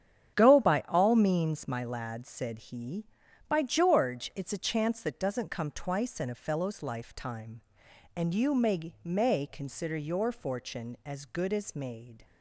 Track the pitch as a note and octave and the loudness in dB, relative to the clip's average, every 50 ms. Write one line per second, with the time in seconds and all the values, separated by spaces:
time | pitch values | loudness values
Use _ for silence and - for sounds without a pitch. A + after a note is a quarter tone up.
0 | _ _ _ _ _ _ _ - G#3+ B3+ C#4+ C#4+ A3+ F#3 D3+ C#3+ - - - F3 | _ _ _ _ _ _ _ 8 10 10 10 10 8 6 4 2 0 2 2 4
1 | F#3+ G#3+ A#3+ A#3 G#3 F#3+ F#3 F3 E3 D#3+ D#3 - - - C3 B2 B2 A#2 B2 A#2+ | 6 6 6 6 6 6 4 2 2 0 -2 -4 -4 -4 -4 -4 -4 -4 -6 -6
2 | A2+ A2+ A2+ A#2+ B2 - - - C3 A#2 A2+ A2 - - B2+ A#2+ A#2+ A#2+ D#3+ G#3+ | -6 -6 -8 -8 -10 -14 -8 -6 -6 -6 -6 -10 -12 -12 -10 -8 -8 -6 -8 -8
3 | G#3+ - _ _ _ _ _ _ - _ - D#4 D4 A#3+ - D4+ F4 F#4 E4+ G3+ | -10 -12 _ _ _ _ _ _ -6 _ 0 0 0 0 2 2 4 6 6 4
4 | C3+ B2 B2 - - - _ - F3+ - G#3 F#3 - - - A3+ G#3+ A3+ A#3 - | 4 0 -4 -8 -10 -10 _ -10 -8 -6 -8 -6 -6 -2 -2 0 0 0 -2 -2
5 | - D#3 - _ F#3+ G3 G3+ B3 G#3 - - - D#3 D3 - - - F3+ F3+ G3+ | -6 -6 -4 _ -4 -4 -2 -4 -6 -6 -6 -6 -6 -6 -6 -6 -6 -4 -2 -2
6 | A#3+ B3 - - D3+ B2 B2 - - - D3+ D#3+ F3+ G3 G#3 - D3+ C3+ A#2 A#2 | -4 -6 -6 -6 -6 -6 -6 -8 -4 -4 -2 -2 -2 -4 -6 -6 -8 -6 -6 -8
7 | A#2 - - - - C3 A#2 A2 A2 A2 A2 A#2 _ _ _ _ _ - - - | -10 -12 -14 -10 -8 -8 -8 -8 -10 -12 -14 -16 _ _ _ _ _ -20 -20 -20
8 | - _ _ F3 E3+ E3+ E3+ G#3 B3 D4 D4 B3 A#3 A3 G3 E3 D#3+ E3+ - _ | -20 _ _ -4 -2 0 0 0 0 2 2 2 2 2 2 0 -4 -10 -14 _
9 | - E3+ F3 G3+ A3+ B3+ A3 C#3+ C#3+ - - - C#3 C3+ - - E3+ D#3+ D#3+ D#3 | -6 -4 0 2 2 2 2 0 -2 -4 -8 -10 -10 -10 -8 -6 -6 -4 -4 -4
10 | D3 D3+ E3+ F#3 G#3+ A#3+ A#3+ - - D3+ B2+ B2 _ - - B2 A#2 A#2 A#2+ _ | -4 -4 -2 -2 -2 -2 -4 -4 -6 -6 -6 -6 _ -10 -10 -8 -8 -10 -12 _
11 | _ D3 C#3+ C#3 C#3+ _ - E3+ F3+ F#3+ G#3 G#3 G3 - - D3 C3+ B2+ A#2+ A2+ | _ -10 -10 -10 -12 _ -6 -4 -2 -2 -2 -4 -4 -6 -8 -8 -8 -8 -8 -10
12 | A#2 B2 A2+ A2 - _ _ _ | -14 -18 -20 -20 -20 _ _ _